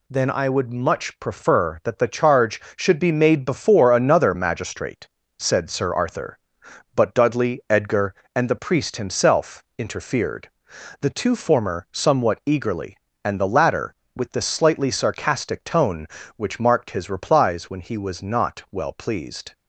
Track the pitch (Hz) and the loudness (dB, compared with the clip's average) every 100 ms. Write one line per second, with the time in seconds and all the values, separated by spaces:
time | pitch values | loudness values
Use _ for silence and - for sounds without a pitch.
0 | _ 131 131 - 135 131 123 120 131 170 | _ -2 -2 0 0 0 -2 -2 -2 -2
1 | - _ 123 - - 123 85 80 - - | -6 _ -10 -4 2 2 2 -4 -8 -2
2 | 123 - 160 135 113 - - - - 156 | -4 2 4 4 2 -4 -16 -4 0 2
3 | 175 151 156 160 131 127 - 190 123 120 | 2 4 4 4 0 -2 4 6 6 4
4 | 131 165 120 90 90 85 90 - 67 - | 4 4 4 0 -4 -4 -8 -8 -10 -10
5 | - _ _ _ - 104 82 - 92 85 | -20 _ _ _ 0 0 -2 -6 -2 -2
6 | 85 - 57 - _ _ - - _ - | -4 -6 -12 -14 _ _ -20 -20 _ 0
7 | 104 - 117 120 123 123 _ 107 104 104 | 2 4 2 2 -2 -4 _ 0 2 -2
8 | 101 _ _ 127 123 123 - 170 - - | -2 _ _ -4 -2 -4 0 -2 -2 -8
9 | 98 - 165 92 - - _ - 110 95 | -8 2 2 2 -2 -20 _ -10 -8 -8
10 | - 127 85 55 - _ _ - - - | -4 -2 -2 -6 -16 _ _ -20 -20 -6
11 | 143 - 240 240 - 139 101 87 - - | -6 -2 -2 -2 2 2 2 -6 -8 -2
12 | 160 135 117 98 - 151 107 85 58 _ | 0 2 0 0 -2 -2 -2 -4 -8 _
13 | _ _ 104 98 98 123 160 85 57 _ | _ _ -6 -2 2 4 2 0 -8 _
14 | _ - 123 123 - - 160 160 135 - | _ -10 -6 -4 -6 2 2 2 -4 0
15 | 113 - - 139 - 90 - 170 123 82 | -2 -2 -4 -4 -6 -10 -2 0 0 -2
16 | 78 - - - 101 - 117 120 - 104 | -12 -18 -20 -8 -8 0 2 2 0 -8
17 | 87 95 - 156 110 87 - 95 87 110 | -6 -10 2 2 2 -2 -10 -14 -8 -8
18 | 98 90 98 117 92 - _ 98 71 - | -6 -8 -4 -2 -2 -6 _ -8 -8 -8
19 | - 101 64 - - _ | -6 -6 -8 -14 -18 _